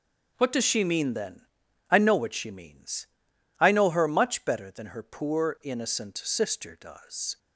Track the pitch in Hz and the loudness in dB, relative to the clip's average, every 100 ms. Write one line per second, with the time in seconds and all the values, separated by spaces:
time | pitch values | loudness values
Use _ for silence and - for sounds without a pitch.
0 | _ _ _ _ 247 254 - 226 185 165 | _ _ _ _ 2 2 2 0 2 0
1 | 139 110 98 - _ _ _ _ _ 196 | 0 -2 -8 -12 _ _ _ _ _ 6
2 | 214 190 113 - 113 95 82 69 - - | 6 4 0 -6 -10 -12 -16 -20 -12 -12
3 | - _ _ _ _ _ 175 208 196 160 | -12 _ _ _ _ _ 4 6 4 4
4 | 156 156 247 - - 113 98 - 107 117 | 2 2 0 -2 -2 -4 -6 -12 -12 -12
5 | - - 147 156 160 - 143 120 117 - | -14 -8 -4 -2 -2 -4 -8 -6 -6 -6
6 | 104 - - - 214 - - 82 87 - | -8 -10 -6 -2 -2 -4 -10 -16 -20 -20
7 | - - - - _ | -16 -10 -10 -10 _